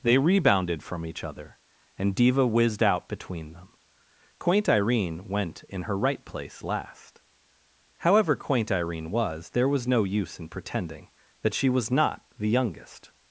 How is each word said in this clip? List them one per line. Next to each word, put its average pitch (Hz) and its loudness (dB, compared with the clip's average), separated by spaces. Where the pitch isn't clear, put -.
They 120 6
rebounded 120 4
from 82 -6
each 80 -8
other, 76 -12
and 98 0
Diva 127 4
whizzed 113 2
out 98 2
between 82 -8
them. 85 -20
Quaint 208 2
Irene 101 2
went 98 -4
in 90 -6
her 98 -4
right 127 -2
place - -10
last. - -8
However 175 4
quaint 120 0
Irene 85 -2
was, 87 -4
there 123 2
was 131 -2
no 123 2
use 98 -2
in 82 -10
pretending 82 -6
that - 0
she 135 0
was 123 0
not 135 0
the 107 -2
youngest. 113 -2